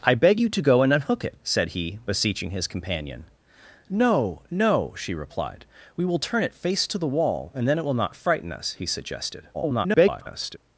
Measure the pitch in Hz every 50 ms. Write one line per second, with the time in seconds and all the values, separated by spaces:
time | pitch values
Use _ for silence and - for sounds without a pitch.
0 | - 127 127 117 - 180 208 214 240 220 - 202 147 143 123 123 131 135 143 147
1 | 139 - 143 127 - - - - _ - - 110 87 85 - 90 85 85 98 110
2 | - - 98 - - 110 95 - - 92 92 95 85 - - 92 - 95 90 80
3 | 76 69 62 62 78 - _ _ _ _ _ - - - - - _ _ 185 208
4 | 247 247 214 147 117 95 80 - - - 175 185 220 220 180 120 80 65 - -
5 | - - 90 78 73 - - - 76 60 50 - - _ _ - - - _ -
6 | 175 180 175 170 - - - 226 185 - - - - 175 196 190 - - - 190
7 | 170 143 131 156 165 131 90 67 67 85 - 131 117 131 147 165 160 143 131 120
8 | 104 - - - - 175 165 - - 85 76 - - - - - 90 80 - -
9 | 69 - 69 - - - - - - - - 78 - 151 127 113 95 185 214 -
10 | 175 202 127 - - - - - - - - - _ _ _